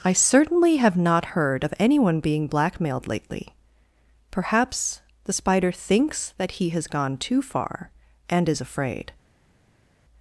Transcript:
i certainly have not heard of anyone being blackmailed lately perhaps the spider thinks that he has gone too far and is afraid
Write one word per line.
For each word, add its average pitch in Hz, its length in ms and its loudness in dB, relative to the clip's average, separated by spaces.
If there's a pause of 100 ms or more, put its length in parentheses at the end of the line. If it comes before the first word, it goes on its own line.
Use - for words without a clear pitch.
i 185 100 2
certainly 330 640 4
have 220 200 4
not 170 400 2
heard 135 260 0
of 156 140 -4
anyone 208 440 2
being 151 260 -2
blackmailed 151 600 -2
lately - 420 -8 (800)
perhaps - 720 -2 (240)
the 190 80 -6
spider 185 420 0
thinks - 640 0
that 185 140 -6
he 175 180 -4
has 165 180 -4
gone 135 300 -4
too 247 240 -2
far - 500 -8 (380)
and - 180 2
is 151 140 -2
afraid - 500 -6 (1080)